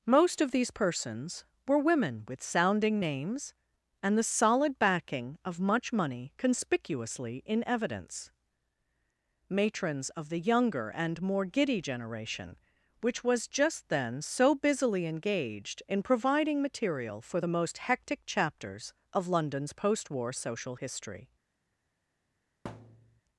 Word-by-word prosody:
Most 305 +8 +6
of 300 -5 +2
these 250 -3 +1
persons 160 - -3 0.2
were 280 +2 +5
women 275 - +3
with 130 +1 -10
sounding 210 +5 +3
names 175 - -3 0.5
and 200 +3 +3
the 225 - +4
solid 250 +7 +4
backing 155 - +1
of 180 -1 -6
much 215 +7 +2
money 135 - -2
conspicuously 140 - -1
in 220 +2 0
evidence, 120 - -3 1.2
matrons 190 -8 0
of 165 -2 -10
the 170 0 -2
younger 235 - +2
and 165 +5 -3
more 195 +1 0
giddy 250 +2 +1
generation 115 -5 -7 0.5
which 240 +2 -1
was 245 -2 +2
just 295 +4 +1
then 135 -5 -1
so 255 - +5
busily 260 - +2
engaged 160 - -3
in 195 +1 0
providing 280 +6 +3
material 135 - -3
for 175 - -3
the 175 0 0
most 170 -2 -1
hectic 255 +3 -1
chapters 125 - -3 0.2
of 190 -2 0
London's 145 -5 -1
post 205 -3 -1
war 125 -3 -3
social 125 0 -6
history. 130 0 -9
185 Hz, 125 wpm, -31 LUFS, -, 1.2 s, Most